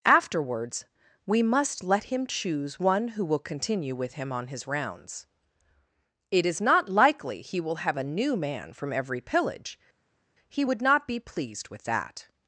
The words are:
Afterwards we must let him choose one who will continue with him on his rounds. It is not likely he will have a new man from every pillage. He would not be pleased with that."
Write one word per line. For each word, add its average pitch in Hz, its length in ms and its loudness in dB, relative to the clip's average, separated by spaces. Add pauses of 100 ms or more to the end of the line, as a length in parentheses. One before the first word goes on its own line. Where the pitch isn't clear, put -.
Afterwards 127 800 2 (400)
we 226 180 4
must 254 400 2
let 190 220 2
him 262 200 -2
choose 143 540 -4
one 190 300 2
who 214 140 -4
will 156 160 2
continue 147 560 -4
with 127 180 -4
him 135 180 -6
on 123 160 -4
his 131 200 -10
rounds. 135 600 -6 (1040)
It 180 140 4
is 175 160 0
not 277 280 4
likely 190 520 4
he 185 200 -4
will 160 140 -2
have 156 220 -2
a 135 60 -2
new 202 320 0
man 139 380 -4
from 139 200 -6
every 127 280 -2
pillage. - 580 -4 (680)
He 285 160 -2
would 247 200 0
not 277 260 2
be 240 120 -4
pleased 120 500 -8
with 104 140 -14
that." 107 440 -4 (200)